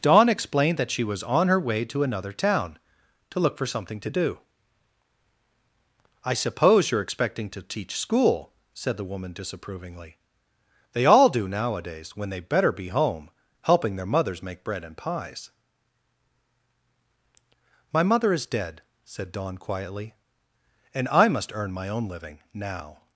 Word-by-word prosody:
Dawn 205 +10 +9
explained 160 -7 +1
that 125 -1 -1
she 125 - 0
was 105 -3 -4
on 145 +10 +2
her 185 +1 +5
way 115 -8 -2
to 140 +5 -2
another 100 -7 -4
town, 110 - 0 0.5
to - - -4
look - - +1
for - - -3
something 110 -1 -6
to - - -6
do. - - -1 1.8
"I - - 0
suppose - - +5
you're - - +1
expecting 110 -3 -3
to 100 - -10
teach 95 +1 -7
school," - - +2 0.2
said - - -4
the 100 - -6
woman 95 -1 -8
disapprovingly. 90 -2 -11 0.8
"They 120 +2 +1
all 260 - +10
do 110 - -2
nowadays, 95 -6 -5
when 105 -1 -6
they 95 -1 -6
better 90 - +2
be 95 -1 -10
home, 115 - -1 0.4
helping 165 - +4
their 95 -1 -7
mothers 110 - 0
make 90 -1 -11
bread 100 -5 -5
and 80 -1 -15
pies." - - -7 2.4
"My 160 - +4
mother 220 +2 +4
is 155 -8 -1
dead," 85 -9 -5 0.2
said 100 -6 -10
Dawn 95 -2 -7
quietly, 100 +2 -8 0.8
"and 130 -1 -1
I 195 +9 +8
must 225 - -2
earn 105 -2 -5
my 95 +1 -7
own 110 +2 -4
living 85 -5 -13
now." 95 -7 -9
105 Hz, 155 wpm, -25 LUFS, 95-130 Hz, 2.4 s, all